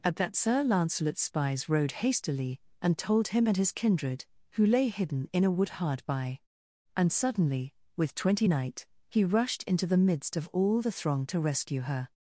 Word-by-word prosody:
At 180 -2 +1
that 190 +2 -2
Sir 245 +5 +2
Lancelot's 170 - +1
spies 140 -1 -2
rode 150 -3 +2
hastily 140 - -2 0.2
and 175 -2 +2
told 215 +3 +2
him 230 +3 +3
and 215 - +3
his 190 0 +2
kindred, 155 - -1 0.3
who 215 -2 +3
lay 250 +5 +4
hidden 160 -10 -4
in 180 0 +2
a 190 - +4
wood 190 +1 +1
hard 145 -7 -4
by; 130 -2 -4 0.6
and 180 -2 +3
suddenly, 155 - 0 0.2
with 160 -5 -2
twenty 200 +3 +2
knight, 135 -9 -1 0.2
he 215 -4 +3
rushed 225 +7 +1
into 185 -2 0
the 185 +1 +2
midst 175 -4 +2
of 160 +1 -4
all 200 +5 +2
the 235 -1 -1
throng 140 -7 -2
to 175 +4 -2
rescue 140 -3 -1
her. 130 -1 -5
175 Hz, 185 wpm, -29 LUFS, 140-205 Hz, 0.6 s, lay